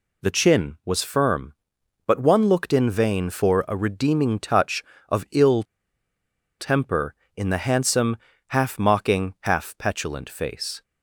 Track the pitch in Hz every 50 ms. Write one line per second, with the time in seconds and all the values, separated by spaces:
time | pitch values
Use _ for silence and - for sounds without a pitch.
0 | _ _ _ _ - 98 - - - 180 160 113 80 71 73 _ _ 92 92 -
1 | - - - 139 139 131 87 71 65 71 - _ _ _ _ _ _ _ _ _
2 | _ - - - 127 147 185 220 220 202 190 175 - - 147 131 123 120 95 107
3 | 113 110 101 95 90 90 - - - 95 92 95 - - 107 95 104 107 101 95
4 | 131 143 156 151 143 120 110 104 - - 117 101 - - - - _ _ - -
5 | _ _ - 107 - _ - 143 143 139 127 113 107 _ _ _ _ _ _ _
6 | _ _ _ _ _ _ _ _ _ _ _ _ - - 135 139 135 _ 92 78
7 | 71 73 _ _ _ _ _ - 101 92 92 90 - 131 127 127 127 - - 127
8 | 120 117 117 - _ _ _ _ _ _ - 135 131 123 - - 101 104 104 101
9 | _ - 101 95 95 92 - _ - 104 92 80 - - - _ - 107 - -
10 | - 82 73 69 64 - - - 78 67 - - - - - - _ _ _ _